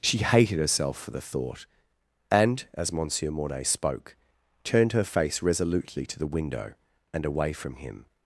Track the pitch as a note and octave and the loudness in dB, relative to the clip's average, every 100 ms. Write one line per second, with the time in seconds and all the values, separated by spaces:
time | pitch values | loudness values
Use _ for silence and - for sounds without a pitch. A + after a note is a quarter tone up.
0 | - A2+ G#2+ A#2+ A2 E2+ D#2 - C#2 C2+ | 0 0 6 6 6 4 0 0 -2 -4
1 | - C2+ - C#2 B1+ A#1+ - _ _ _ | -10 -10 -6 -4 -4 -8 -16 _ _ _
2 | _ _ _ G#2 A2 B2+ - - E2+ E2 | _ _ _ 4 4 0 -6 -6 -4 -2
3 | D#2 - D2+ D2+ D2 C2+ C2 - D2+ C2 | -2 -2 -2 -2 -4 -4 -2 0 0 -4
4 | - - _ _ _ _ - A#2 A2+ A#2 | -10 -20 _ _ _ _ 2 4 4 2
5 | G2 F#2 D2+ - F2 E2+ E2+ F2 - - | 0 0 0 0 0 2 2 0 -2 -8
6 | C2+ - D#2 D#2+ D2+ A#1+ G1+ - _ _ | -8 -6 -4 -2 -4 -6 -8 -14 _ _
7 | _ E2 D2+ D2 D2+ D2+ C#2+ B1 C2+ G1+ | _ -4 -2 0 -2 -2 -10 -10 -12 -14
8 | - _ | -18 _